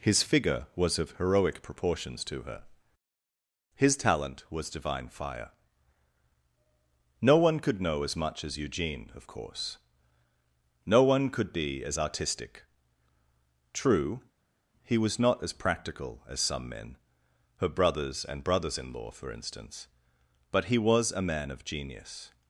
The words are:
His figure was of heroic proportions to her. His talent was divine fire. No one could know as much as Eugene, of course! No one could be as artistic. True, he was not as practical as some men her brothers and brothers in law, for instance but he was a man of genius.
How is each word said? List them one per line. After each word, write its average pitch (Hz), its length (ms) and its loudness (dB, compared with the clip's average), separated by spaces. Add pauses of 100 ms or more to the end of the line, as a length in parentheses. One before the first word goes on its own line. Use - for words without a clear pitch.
His 107 220 4
figure 76 420 2 (100)
was 87 220 2
of 82 200 -4
heroic 92 440 2
proportions 76 600 -4
to 65 180 -8
her. 57 220 -12 (1120)
His 139 200 4
talent 73 540 0
was 80 220 -6
divine 69 380 -4
fire. 62 420 -10 (1700)
No 135 160 8
one 160 220 4
could 107 240 -2
know 78 180 0
as 73 140 -4
much 80 280 -4
as 73 140 -6
Eugene, 73 560 -6
of - 140 -18
course! - 500 -10 (1080)
No 113 160 8
one 135 260 4
could 104 240 -4
be 69 320 -2
as 76 140 -4
artistic. - 640 -6 (1080)
True, 98 480 2 (640)
he 113 160 2
was 110 180 0
not 120 240 4
as 85 100 -6
practical 73 800 -6
as 67 100 -6
some 62 300 -2
men 57 280 -14 (640)
her 90 100 0
brothers 73 560 2
and 71 180 -8
brothers 90 340 0
in 64 160 -10
law, 57 160 -10
for 65 220 -12
instance - 560 -14 (640)
but 95 140 2
he 120 120 2
was 113 340 6
a 95 120 -2
man 76 260 -2
of 65 160 -10
genius. 69 640 -10 (200)